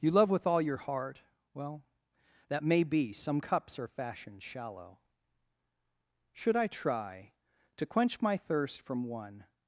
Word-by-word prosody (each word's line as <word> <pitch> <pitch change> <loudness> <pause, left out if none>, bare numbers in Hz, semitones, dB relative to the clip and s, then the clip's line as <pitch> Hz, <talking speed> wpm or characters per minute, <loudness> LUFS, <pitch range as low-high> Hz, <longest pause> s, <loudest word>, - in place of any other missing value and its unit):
You 160 - +5
love 205 +4 +8
with 185 -1 +3
all 170 -1 +5
your 145 -4 0
heart? 135 -1 -5 0.3
Well, 145 0 -9 0.6
that 145 +1 -1
may 165 +2 +6
be; 150 -8 +2
Some 145 +7 0
cups 165 +3 -1
are 120 -4 -6
fashioned 110 -6 -9
shallow. 105 -7 -11 1.3
Should 225 0 +1
I 235 -1 +4
try 100 - -4 0.4
To 155 - -2
quench 235 +8 +2
my 210 -3 +3
thirst 155 -7 -2
from 125 -2 -4
one 105 -5 -9
145 Hz, 150 wpm, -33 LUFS, 115-170 Hz, 1.3 s, love